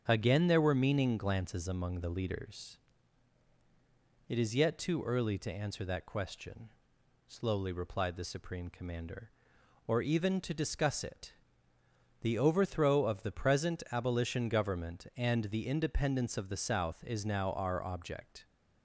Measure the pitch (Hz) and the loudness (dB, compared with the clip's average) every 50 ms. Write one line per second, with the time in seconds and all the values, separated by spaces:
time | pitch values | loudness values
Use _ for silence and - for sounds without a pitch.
0 | _ - 117 113 107 117 131 156 175 175 165 165 151 151 143 131 131 135 143 143 | _ 2 2 4 6 6 6 6 6 6 6 6 6 6 6 6 6 6 6 4
1 | 135 127 117 101 - 98 98 95 92 - - 90 82 92 92 92 90 87 90 90 | 4 4 2 2 2 2 2 2 0 -2 -4 -4 -2 -2 -2 0 -2 -2 -2 -2
2 | 87 85 85 95 92 87 - - - - - - - - - _ _ _ _ _ | -2 -2 -2 -2 -2 -2 -4 -6 -8 -12 -14 -16 -16 -16 -18 _ _ _ _ _
3 | _ _ _ _ _ _ _ _ _ _ _ _ _ _ _ _ _ _ _ _ | _ _ _ _ _ _ _ _ _ _ _ _ _ _ _ _ _ _ _ _
4 | _ _ _ _ _ - 131 117 117 107 110 131 147 143 160 - - - 175 135 | _ _ _ _ _ -4 0 0 0 2 4 4 2 2 2 -2 -4 -2 -2 -2
5 | - - 120 123 120 107 101 92 - 110 82 101 104 101 - - 98 90 90 87 | -2 0 0 0 0 0 -2 -2 -4 -8 -6 -6 -6 -6 -6 -6 -4 -4 -4 -4
6 | - - - 107 95 - - - - - 98 113 117 107 - _ _ _ _ _ | -4 -6 -6 -6 -6 -6 -8 -14 -14 -14 -14 -14 -16 -18 -20 _ _ _ _ _
7 | _ _ _ _ _ _ - - - 113 107 101 95 95 87 87 90 - - 98 | _ _ _ _ _ _ -12 -4 -2 0 0 0 0 -2 -4 -4 -6 -4 -2 -2
8 | 92 90 85 92 87 - - 92 - - 92 90 87 90 - - 90 87 85 82 | -2 -2 -2 -6 -8 -8 -10 -12 -10 -8 -8 -8 -8 -10 -10 -10 -8 -8 -8 -8
9 | 82 80 - - 117 - _ _ _ _ _ _ _ _ _ _ _ - 113 120 | -8 -10 -10 -12 -14 -18 _ _ _ _ _ _ _ _ _ _ _ 0 0 0
10 | 87 135 156 165 165 190 190 185 - - 160 151 151 - - - 160 143 - - | 2 0 0 0 2 0 0 0 -2 -4 -4 -4 -4 -4 -2 0 0 0 0 -2
11 | - - - - - - - _ _ _ _ _ _ _ _ _ _ _ _ _ | -8 -8 -10 -14 -20 -20 -20 _ _ _ _ _ _ _ _ _ _ _ _ _
12 | _ _ _ _ - 113 117 101 127 156 160 190 196 - - - 156 139 143 147 | _ _ _ _ -2 0 2 4 4 4 4 4 0 0 2 2 4 4 4 4
13 | 127 107 104 95 - 104 - - - 135 139 143 151 175 165 - - - 123 120 | 4 2 0 -2 -4 -6 -6 0 2 4 4 4 2 -2 -2 -4 -6 -4 -4 -2
14 | 117 127 120 120 123 - - 123 120 110 113 107 101 101 95 87 85 85 85 - | 0 2 2 2 0 0 0 -2 0 2 2 2 2 2 -2 -2 -4 -6 -8 -10
15 | - - _ - 123 120 120 117 107 101 101 113 92 117 135 160 160 143 - - | -16 -16 _ -2 0 2 2 0 0 0 -2 -2 -2 0 0 0 0 0 0 0
16 | 143 139 135 131 123 113 - - 98 95 98 92 - - 117 98 87 82 85 - | 2 2 2 0 0 -2 -2 -6 -4 -4 -6 -6 -2 -2 0 0 0 -2 -4 -6
17 | - - 120 107 101 107 104 98 95 95 - - 95 92 90 87 - 92 90 87 | -6 -6 -4 -2 0 0 0 0 0 0 -2 -2 -2 0 -2 -2 -2 -4 -6 -6
18 | 85 - - - - _ _ - - _ _ _ _ _ _ _ | -6 -8 -10 -10 -10 _ _ -20 -20 _ _ _ _ _ _ _